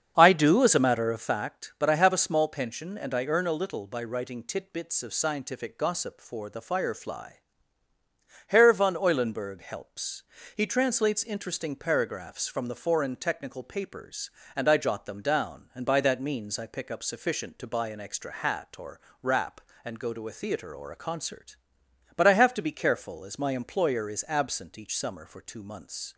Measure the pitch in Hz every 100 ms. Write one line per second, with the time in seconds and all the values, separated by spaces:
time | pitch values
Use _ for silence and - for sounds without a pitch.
0 | _ - 170 170 151 208 254 151 131 117
1 | 113 113 - 110 123 _ - _ 147 156
2 | 185 180 - 156 156 147 120 - 165 202
3 | 131 123 131 165 180 156 190 123 98 120
4 | 117 123 127 123 113 196 185 165 165 -
5 | 117 - 156 147 131 131 113 - 156 175
6 | - - - 117 104 113 - 185 151 107
7 | - 67 - - _ _ _ _ _ _
8 | _ _ _ - _ 208 233 190 196 170
9 | 185 143 117 107 101 95 - 98 - -
10 | - - _ - - - 214 247 262 -
11 | 214 208 - 202 180 - 160 135 170 147
12 | 113 101 85 - - 143 120 120 170 165
13 | 135 127 175 - 131 131 120 202 196 95
14 | - - - - - - 135 151 131 101
15 | - 101 120 151 98 71 - 131 123 139
16 | 135 127 139 131 104 104 113 - - 113
17 | - 117 - 143 113 - 117 117 113 107
18 | 101 - - - 147 92 - - 80 78
19 | _ _ 127 131 85 - _ - 120 113
20 | 120 113 110 - 214 170 87 69 71 82
21 | - 165 - - - - _ _ _ _
22 | _ - 180 190 247 247 156 - 156 117
23 | - 82 98 - 143 127 120 202 165 120
24 | 107 104 - 151 131 - 87 - 107 -
25 | 127 90 78 95 - 117 101 101 - -
26 | -